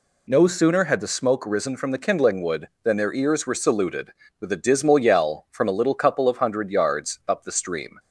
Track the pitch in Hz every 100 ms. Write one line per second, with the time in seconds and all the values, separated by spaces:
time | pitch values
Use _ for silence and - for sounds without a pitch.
0 | _ _ - 135 180 180 165 180 165 117
1 | 98 - 127 131 110 104 135 127 139 131
2 | - 185 123 95 85 80 - _ 113 104
3 | 104 131 139 156 - 113 156 107 90 71
4 | 67 _ - _ 95 95 113 135 151 147
5 | 113 90 78 76 _ - 107 95 127 131
6 | 143 - 127 120 120 104 98 95 80 73
7 | 73 - - 95 - - - 80 60 -
8 | _